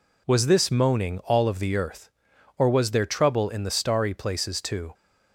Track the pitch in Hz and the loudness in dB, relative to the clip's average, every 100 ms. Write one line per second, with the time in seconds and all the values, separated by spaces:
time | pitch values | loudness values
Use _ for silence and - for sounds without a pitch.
0 | _ _ - 123 127 185 - 123 131 123 | _ _ 0 2 4 2 4 2 2 2
1 | 92 92 - 117 117 95 98 98 85 - | -2 -6 0 2 2 0 -2 -2 -2 -8
2 | - _ _ _ _ - 127 131 117 113 | -20 _ _ _ _ 0 2 2 2 -2
3 | 104 - 147 120 104 107 98 - - 113 | -2 0 0 2 -2 -4 -4 -4 -2 -2
4 | 107 95 107 92 - 90 - 98 82 - | -2 -4 -6 -6 -6 -8 -6 -8 -8 -16
5 | _ _ _ | _ _ _